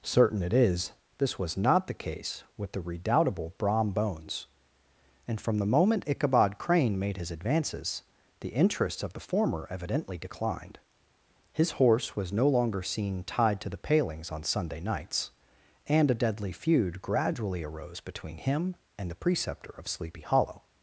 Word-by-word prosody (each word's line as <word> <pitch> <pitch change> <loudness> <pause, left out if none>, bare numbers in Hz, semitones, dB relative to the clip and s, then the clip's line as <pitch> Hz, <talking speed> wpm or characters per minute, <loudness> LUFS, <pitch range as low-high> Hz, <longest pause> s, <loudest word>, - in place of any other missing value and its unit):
Certain 110 -5 +5
it 90 +4 -2
is, 95 -8 +4 0.3
this 135 -2 +1
was 85 -4 -3
not - - +4
the - - -5
case - - -6
with 100 -1 -6
the 95 - -4
redoubtable 85 -1 +1
Brom 105 +1 +2
Bones; 95 -6 -3 0.8
and 110 -2 -3
from 110 -1 -1
the 100 +2 +1
moment 185 +4 +4
Ichabod 130 -8 +4
Crane 140 - +3
made 100 0 -2
his 85 -2 -5
advances, 120 - -1 0.4
the - - -6
interests - - +2
of - - -5
the - - -9
former - - 0
evidently 95 - -4
declined: - - -6 0.7
his 160 +1 +2
horse 120 -2 +4
was 95 -3 -3
no 115 +7 +3
longer 120 -8 +2
seen 95 -1 -3
tied 110 -3 +2
to - - -6
the - - -7
palings 85 - 0
on 80 0 -7
Sunday 80 -2 -1
nights, 100 +4 -2 0.5
and 150 -1 +5
a 125 - +4
deadly 105 -5 -1
feud 95 - +1
gradually 100 -3 -1
arose 80 +1 -9
between 80 0 -10
him 160 - -1 0.2
and 95 -4 -5
the 85 - -11
preceptor 180 -1 -1
of - - -9
Sleepy 80 - -6
Hollow. - - +1
105 Hz, 160 wpm, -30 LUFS, 90-130 Hz, 0.8 s, Certain